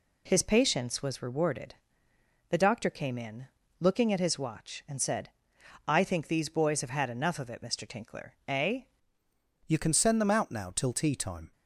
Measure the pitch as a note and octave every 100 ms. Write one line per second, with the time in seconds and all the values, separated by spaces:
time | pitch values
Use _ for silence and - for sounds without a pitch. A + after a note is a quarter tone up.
0 | _ _ - F#3 - A3 C4 C#3 B2 -
1 | C#3 - B2+ C3 F3 A#2+ - - _ _
2 | _ _ _ _ _ E3+ F#3+ A#3 F3+ -
3 | C#3+ B2 A2+ A2 C3 _ _ _ F3 F#3+
4 | A3+ F#3+ F3+ - C3 G#2 - - - C3+
5 | - A2+ F2+ _ _ _ - - - D#3
6 | F#3+ F3+ - D#3+ D3+ D#3+ D3+ D3+ B2 C#3
7 | B2+ A#2+ D#3+ E3 B2 A2 - - G#2 G#2+
8 | - - - _ - C3+ D#3+ B3+ - _
9 | _ _ _ _ _ _ - D#3 D#3+ D3
10 | A3+ A3+ G#3 G#3+ - A2 F#2 - C3 -
11 | D#3 C3+ G2+ E2 D#2 _